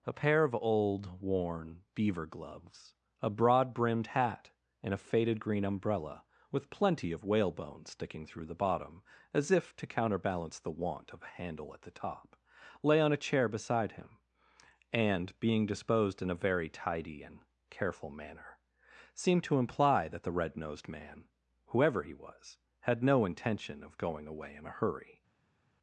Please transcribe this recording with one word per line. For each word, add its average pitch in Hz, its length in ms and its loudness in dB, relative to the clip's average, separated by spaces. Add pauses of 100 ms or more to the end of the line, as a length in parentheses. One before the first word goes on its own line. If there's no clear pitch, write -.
A 120 100 -6
pair 151 300 4
of 127 120 0
old, 101 640 0
worn, 87 640 -2 (100)
beaver 98 320 0
gloves, 80 720 -16 (260)
a 117 80 0
broad 120 420 4
brimmed 117 360 0
hat, 120 420 0 (320)
and 98 140 -2
a - 80 -10
faded 113 360 2
green 104 240 0
umbrella, 98 640 -2 (260)
with - 200 -4
plenty 175 400 2
of 80 120 -6
whalebone 87 600 0
sticking - 400 -10
through 82 220 -12
the 82 80 -10
bottom, 82 480 -2 (280)
as 147 200 0
if - 240 2
to - 100 -10
counterbalance 95 720 -2
the - 140 -6
want 80 400 -6
of 73 100 -16
a - 60 -16
handle 76 480 -10
at - 80 -20
the 87 80 -16
top, - 440 -10 (460)
lay 151 180 6
on 151 140 6
a - 100 -2
chair 131 240 2
beside 110 440 0
him; - 260 -18 (760)
and, 101 480 0
being 110 280 2
disposed 104 560 0
in 92 80 0
a 85 140 -4
very 90 220 0
tidy 80 540 -6
and 73 200 -18 (280)
careful 85 400 -4
manner, 73 480 -16 (560)
seemed 180 300 4
to 147 160 2
imply 123 480 4
that 85 160 -10
the 90 80 -2
red 82 260 0
nosed 76 300 -8
man, 73 400 -14 (400)
whoever 123 340 2
he 78 140 -12
was, - 420 -20 (280)
had 120 180 0
no 131 200 6
intention - 600 -4
of - 160 -18
going 76 320 -4
away 73 260 -12
in 76 100 -18
a - 60 -10
hurry. - 460 -2 (640)